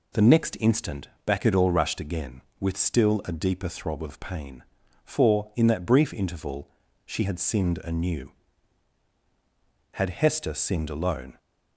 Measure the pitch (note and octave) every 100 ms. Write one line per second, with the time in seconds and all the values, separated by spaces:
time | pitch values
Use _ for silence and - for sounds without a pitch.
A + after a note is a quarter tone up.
0 | _ - G#2+ D#3+ - - A2 G#2+ - C#2+
1 | - _ - G2 A2+ F#2+ F#2 E2+ D2+ -
2 | D2 E2 C2+ B1+ _ _ F#2+ - - A#2+
3 | G#2+ G#2+ - E2 F#2+ F2+ F2 - E2+ D2
4 | D#2 - - F2 C#2+ B1+ _ _ _ _
5 | - - A#2+ G#2 G2+ - A#2 G2+ F2+ C3
6 | D#3 - F#2+ E2 D2 C#2 - _ _ _
7 | - - G2 F2+ - G#2+ F2+ E2+ - E2
8 | F2+ D#2 C2 _ _ _ _ _ _ _
9 | _ _ _ _ _ _ _ _ _ -
10 | F#2+ - D3+ - E2 D2 - E2+ D#2 D2+
11 | F2 C#2+ C2 - _ _ _